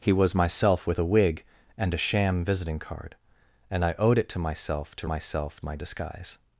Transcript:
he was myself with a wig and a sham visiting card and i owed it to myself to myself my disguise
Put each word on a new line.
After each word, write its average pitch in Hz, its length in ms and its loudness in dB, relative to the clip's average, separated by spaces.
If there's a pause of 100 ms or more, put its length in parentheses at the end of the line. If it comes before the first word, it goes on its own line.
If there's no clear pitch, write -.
he 104 100 2
was 95 220 4
myself 90 540 2
with 87 120 0
a 87 60 0
wig 90 400 2 (340)
and 87 160 0
a 80 40 -2
sham 95 480 0
visiting 87 340 -2
card - 360 -12 (540)
and 92 140 0
i 85 160 2
owed 117 180 4
it 110 120 0
to - 100 -6
myself 78 560 -4
to - 140 -8
myself 78 600 -4
my 76 120 -6
disguise - 640 -8 (220)